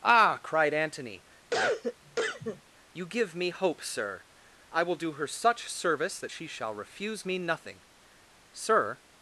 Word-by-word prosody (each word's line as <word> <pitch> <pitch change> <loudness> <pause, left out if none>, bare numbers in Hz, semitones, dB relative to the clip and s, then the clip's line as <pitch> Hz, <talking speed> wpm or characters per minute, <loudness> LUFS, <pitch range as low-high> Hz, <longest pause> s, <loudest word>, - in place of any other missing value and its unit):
"Ah!" 225 -3 +9
cried 155 -1 +3
Antony, 155 0 -2 1.7
"you 185 +2 -8
give 210 -2 -1
me 180 0 0
hope, 175 -2 -1
sir. - - -4 0.5
I 165 - +4
will 175 0 0
do 165 0 -4
her 150 - -4
such 235 +1 +2
service - - 0
that - - -8
she 165 - -9
shall 110 -8 -6
refuse 200 - -7
me 185 0 -1
nothing! 160 - -4 0.7
Sir - - +2
170 Hz, 135 wpm, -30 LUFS, 155-190 Hz, 1.7 s, Ah